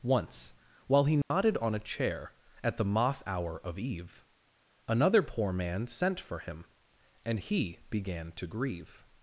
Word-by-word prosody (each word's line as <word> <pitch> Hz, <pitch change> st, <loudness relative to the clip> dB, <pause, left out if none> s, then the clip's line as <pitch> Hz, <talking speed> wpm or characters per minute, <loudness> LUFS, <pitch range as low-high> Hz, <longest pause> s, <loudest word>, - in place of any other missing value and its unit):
Once, 120 Hz, -, 0 dB, 0.3 s
while 140 Hz, +1 st, +7 dB
he 150 Hz, +2 st, +4 dB
nodded 195 Hz, +9 st, +4 dB
on 115 Hz, -1 st, 0 dB
a -, -, -1 dB
chair, 105 Hz, 0 st, -3 dB, 0.3 s
At -, -, 0 dB
the 110 Hz, -, +1 dB
moth 120 Hz, +7 st, +2 dB
hour 85 Hz, -4 st, -3 dB
of 85 Hz, 0 st, -7 dB
eve, 95 Hz, -6 st, -7 dB, 0.6 s
Another 145 Hz, -, +7 dB
poor 105 Hz, -, -2 dB
man 90 Hz, +4 st, -2 dB
sent 180 Hz, +10 st, 0 dB
for -, -, -7 dB
him, 85 Hz, -2 st, -10 dB, 0.6 s
And 115 Hz, -1 st, -1 dB
he 105 Hz, -, -1 dB
began 90 Hz, -6 st, -4 dB
to 90 Hz, -, -6 dB
grieve. 90 Hz, -, -5 dB
110 Hz, 155 wpm, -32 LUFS, 90-135 Hz, 0.6 s, while